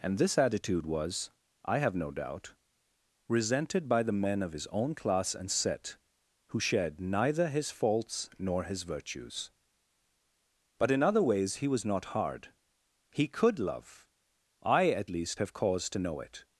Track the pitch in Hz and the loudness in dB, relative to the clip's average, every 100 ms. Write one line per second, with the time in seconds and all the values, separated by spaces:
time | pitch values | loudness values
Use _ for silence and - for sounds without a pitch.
0 | 95 98 190 - 131 107 - 87 76 78 | -2 2 2 4 4 2 0 0 0 -2
1 | 80 95 - _ _ _ - 123 135 92 | -2 -6 -8 _ _ _ -2 0 0 0
2 | 73 71 65 71 - _ _ _ _ _ | -4 -4 -6 -8 -12 _ _ _ _ _
3 | _ _ - 117 110 131 156 190 143 117 | _ _ 0 0 2 0 0 -2 2 2
4 | 113 101 98 101 90 78 - 101 131 160 | 4 2 2 0 -2 -4 -4 -2 -2 -2
5 | 107 95 92 - 92 - 101 76 - - | 0 2 0 -6 -2 0 0 -2 -8 -16
6 | _ _ _ _ _ 117 - 113 82 76 | _ _ _ _ _ -2 2 2 0 -2
7 | 92 98 127 151 170 143 147 - 120 110 | -2 2 2 2 0 -2 -4 -2 0 0
8 | 110 - - - 92 90 87 95 87 73 | -2 -10 -10 -6 -2 -2 -2 -6 -6 -8
9 | - - 60 - - _ _ _ _ _ | -8 -12 -10 -12 -12 _ _ _ _ _
10 | _ _ _ _ _ _ _ _ 117 135 | _ _ _ _ _ _ _ _ 2 4
11 | 160 214 147 98 98 - 143 127 107 95 | 4 4 4 2 0 -2 -2 0 0 -2
12 | - 110 82 62 - _ _ _ _ _ | -2 -4 -4 -6 -14 _ _ _ _ _
13 | _ - 151 - 226 185 90 62 - - | _ -2 -2 4 2 4 -2 -4 -10 -20
14 | _ _ _ _ _ _ - 143 185 101 | _ _ _ _ _ _ 2 4 4 2
15 | 101 87 85 - 101 - 107 92 - 101 | -2 -2 -4 -2 -4 0 2 2 -2 -2
16 | 90 73 - - - | -2 -4 -8 -16 -20